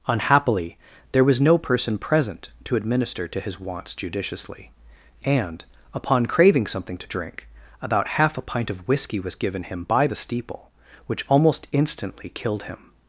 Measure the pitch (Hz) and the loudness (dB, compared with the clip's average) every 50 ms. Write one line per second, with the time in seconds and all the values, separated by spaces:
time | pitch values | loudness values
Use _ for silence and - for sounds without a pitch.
0 | _ - 120 110 - - 139 143 - 131 110 92 85 82 - _ _ - - - | _ 0 -2 0 4 4 4 4 6 2 0 0 -2 -6 -12 _ _ -20 -20 -20
1 | - _ - 131 131 139 131 120 139 156 170 165 - - 123 120 - - 107 101 | -18 _ 2 4 6 6 6 4 6 6 6 4 4 0 0 0 0 -2 -4 -4
2 | - - 151 160 135 107 82 - - - - - - - 123 110 101 110 120 127 | 0 0 2 2 2 0 -6 -10 -14 -20 -20 -18 -4 -2 -2 0 0 0 0 0
3 | 123 - - - 90 82 - 95 - 104 92 - 92 92 90 87 - - - - | 0 -2 -2 -4 -6 -6 -6 -6 -6 -6 -8 -8 -8 -8 -8 -8 -8 -8 -8 -8
4 | - 87 87 101 92 - - - - - - - - - - _ - - - _ | -8 -6 -6 -6 -6 -4 -4 -4 -6 -6 -8 -16 -16 -20 -20 _ -20 -20 -20 _
5 | - - _ - - 139 143 131 101 85 82 85 - - - - _ - - - | -20 -20 _ -6 -2 0 0 0 -2 -4 -8 -12 -16 -20 -20 -20 _ -12 -12 -10
6 | - - 135 123 120 - - - 175 196 170 135 107 - - 95 - - 92 87 | -2 0 2 2 2 0 4 6 6 6 6 4 0 0 -2 -2 -4 -8 -10 -10
7 | - - - 92 82 90 - - - - - - - - - _ - 107 113 104 | -8 -6 -6 -6 -6 -6 -12 -16 -18 -18 -20 -20 -20 -20 -14 _ -4 0 0 0
8 | - - - - 156 151 - - - - - 120 113 - 98 92 87 120 131 143 | 0 0 0 0 0 0 0 -6 -10 -4 -4 -4 -4 -4 -6 -8 -2 0 0 0
9 | - - 117 98 92 92 - - - 98 92 95 90 - 92 90 87 - 110 123 | 0 -2 -2 -6 -4 -4 -4 -4 -4 -4 -4 -6 -8 -8 -8 -8 -2 0 2 2
10 | 147 143 107 - - - 120 120 117 - - - - _ _ _ _ - - - | 2 2 0 -2 -4 -2 -4 -6 -6 -8 -12 -14 -14 _ _ _ _ -20 -20 -20
11 | - - 113 - - - 139 143 160 160 143 - - - - 139 151 147 - - | -8 -6 -6 -6 2 4 4 6 6 6 4 2 -4 -2 0 0 2 2 0 -4
12 | - 95 - - - 92 _ - - 117 107 101 - - 90 - - - _ _ | -4 -8 -8 -10 -14 -12 _ -4 -2 -2 -2 -2 -4 -10 -12 -14 -16 -20 _ _
13 | _ | _